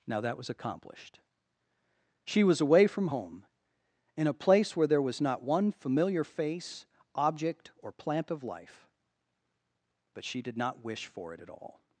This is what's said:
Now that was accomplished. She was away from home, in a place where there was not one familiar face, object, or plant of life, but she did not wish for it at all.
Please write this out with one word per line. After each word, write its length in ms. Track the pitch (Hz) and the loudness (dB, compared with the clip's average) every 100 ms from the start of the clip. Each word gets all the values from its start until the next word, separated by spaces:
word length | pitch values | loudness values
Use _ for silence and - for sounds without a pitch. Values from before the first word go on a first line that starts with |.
| - | -6
Now 140 | 110 | -4
that 160 | 117 123 | -4 -6
was 120 | 127 | -8
accomplished. 680 | 117 117 85 - - - _ _ _ _ _ _ _ _ _ _ _ | -8 -8 -8 -14 -20 -20 _ _ _ _ _ _ _ _ _ _ _
She 180 | - 208 | -2 4
was 180 | 196 156 | 4 4
away 260 | 147 165 208 | 6 8 6
from 220 | - 185 | 4 -2
home, 400 | 139 87 90 _ _ _ _ _ _ _ - | -4 -8 -16 _ _ _ _ _ _ _ -2
in 100 | 156 | -2
a 80 | |
place 420 | 139 - 196 208 175 | 0 6 6 4 0
where 100 | 151 | 4
there 160 | 147 | 4
was 180 | 135 120 | 2 0
not 220 | 139 127 | -2 -2
one 280 | 123 165 208 | 0 0 0
familiar 540 | - 135 135 185 175 | -2 0 2 2 0
face, 640 | 147 - 151 170 - - - _ _ | -4 -4 -4 -6 -10 -16 -20 _ _
object, 560 | - 151 156 160 - - _ | 0 0 0 -4 -4 -16 _
or 100 | 110 | -16
plant 380 | - - 151 160 | -10 -4 -4 -4
of 120 | 160 | -8
life, 460 | 120 85 85 - _ _ _ _ _ _ _ _ _ _ _ _ _ | -8 -12 -16 -20 _ _ _ _ _ _ _ _ _ _ _ _ _
but 100 | 107 | -14
she 160 | - 127 | -10 -8
did 160 | 123 117 | -8 -4
not 260 | 123 123 | -6 -6
wish 240 | 117 110 - | -10 -10 -10
for 280 | - 85 | -12 -12
it 60 | 82 | -12
at 100 | 85 | -16
all. 300 | 82 - - _ _ | -18 -18 -20 _ _